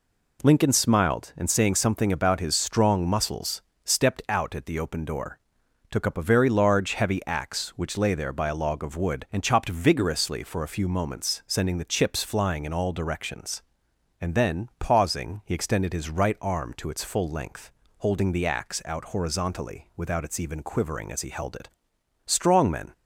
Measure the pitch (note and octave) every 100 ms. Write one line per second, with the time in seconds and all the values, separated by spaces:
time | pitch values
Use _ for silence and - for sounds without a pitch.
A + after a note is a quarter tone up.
0 | _ _ _ _ C3+ D3+ C#3+ B2 - A2
1 | F2+ A#1+ - - F#2 - G#2+ F#2 A2+ G#2+
2 | G#2+ E2+ F#2 F#2 E2 - - - G#2+ G2
3 | F2 G#2 - - - - _ _ - -
4 | B2+ - - F#2 D#2 E2 D#2+ D#2+ D#2 E2
5 | D#2 D2 - - _ _ _ _ _ A2
6 | G2+ F2 D#2+ A#2 C3 G#2 G2+ G2+ F#2+ -
7 | G2 F#2+ - E2 - - - - E2+ -
8 | G#2 E2 C#2 C#2 D2+ D#2 D2+ D2+ D#2 D#2
9 | F#2 C2+ - G2+ - A#2 - E2+ G#2 D#3+
10 | F2+ D#2 - C2 - F2 D2+ - F#2 F2+
11 | D#2 B1+ - - _ - F#2+ F2 E2 -
12 | - - - G#2+ G2 D#2 D2+ E2+ F#2 E2+
13 | D#2+ D2+ - - - - _ _ _ _
14 | _ _ F2 E2+ A2+ E2 A2+ _ - A#2
15 | F#2+ D2 A#1+ G2+ - F2 - G2+ F#2 F2
16 | D#2 D#2+ G#2 G#2 G2 F2 B1 - D#2+ -
17 | - A2 E2+ D#2 A#1+ - - _ _ _
18 | G#2 G2 G2 F2 F2 B1+ - - - D#2+
19 | - G#2 E2+ E2+ F2+ F2+ B1 G1+ _ -
20 | E2+ E2+ D2+ - E2 D#2 - - D#2+ C#2
21 | G#1 A1+ - - C2+ - - _ _ _
22 | _ _ - - F3 F#3 B2 C2+ - _